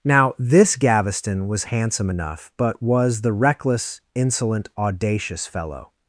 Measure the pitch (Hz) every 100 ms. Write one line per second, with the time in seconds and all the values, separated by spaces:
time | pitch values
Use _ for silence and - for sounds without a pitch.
0 | 139 139 131 - 123 165 208 127 127 110
1 | 101 95 107 95 98 104 - 117 113 -
2 | 98 90 78 78 - - 120 - 117 123
3 | 123 113 113 104 139 139 135 120 - -
4 | _ 127 127 - 113 110 - - 104 92
5 | 107 107 - 82 - 92 80 69 55 _